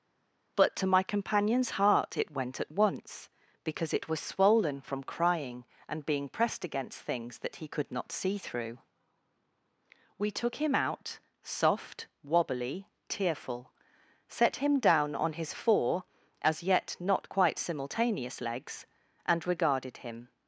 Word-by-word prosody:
But -, -, +5 dB
to 190 Hz, -, 0 dB
my 185 Hz, 0 st, +5 dB
companion's 210 Hz, +5 st, +1 dB
heart 200 Hz, +1 st, +3 dB
it -, -, 0 dB
went 130 Hz, -2 st, -4 dB
at -, -, -4 dB
once, 210 Hz, 0 st, 0 dB, 0.3 s
because 160 Hz, 0 st, -3 dB
it -, -, -1 dB
was 160 Hz, -1 st, -1 dB
swollen 195 Hz, -8 st, +4 dB
from 135 Hz, 0 st, -6 dB
crying 145 Hz, -8 st, -1 dB, 0.2 s
and 150 Hz, -1 st, -6 dB
being 140 Hz, -3 st, -1 dB
pressed 230 Hz, -4 st, -1 dB
against 135 Hz, -6 st, -5 dB
things 120 Hz, -1 st, -5 dB
that -, -, -6 dB
he 155 Hz, -, -8 dB
could 145 Hz, 0 st, -4 dB
not 125 Hz, -, -5 dB
see 195 Hz, +2 st, -1 dB
through. 120 Hz, -, -6 dB, 1.4 s
We 210 Hz, +1 st, 0 dB
took 240 Hz, +3 st, -2 dB
him 300 Hz, -2 st, 0 dB
out, -, -, -1 dB, 0.2 s
soft, 455 Hz, -1 st, 0 dB, 0.2 s
wobbly, 155 Hz, +2 st, 0 dB, 0.2 s
tearful; 130 Hz, -9 st, -3 dB, 0.6 s
set -, -, +2 dB
him 285 Hz, 0 st, +3 dB
down 150 Hz, -9 st, +5 dB
on 165 Hz, -1 st, 0 dB
his 160 Hz, -2 st, -5 dB
four, 185 Hz, -, +2 dB, 0.4 s
as 155 Hz, +2 st, +2 dB
yet 185 Hz, 0 st, +2 dB
not 190 Hz, +2 st, +1 dB
quite 185 Hz, -4 st, +3 dB
simultaneous 155 Hz, -, -2 dB
legs, 120 Hz, +1 st, -6 dB, 0.4 s
and 170 Hz, -1 st, +2 dB
regarded 135 Hz, -7 st, 0 dB
him. 120 Hz, 0 st, -10 dB
165 Hz, 140 wpm, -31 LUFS, 135-200 Hz, 1.4 s, But